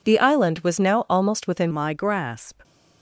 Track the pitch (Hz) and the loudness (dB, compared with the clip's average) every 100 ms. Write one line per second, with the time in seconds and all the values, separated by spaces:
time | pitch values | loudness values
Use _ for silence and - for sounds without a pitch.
0 | - 214 254 294 180 165 170 - 190 220 | 4 4 4 4 2 0 -2 0 2 2
1 | - 185 196 214 - 175 170 156 151 151 | 0 0 0 -2 -6 -2 -2 -2 -4 -4
2 | 202 202 131 117 - - _ _ _ _ | -4 -4 -6 -10 -14 -20 _ _ _ _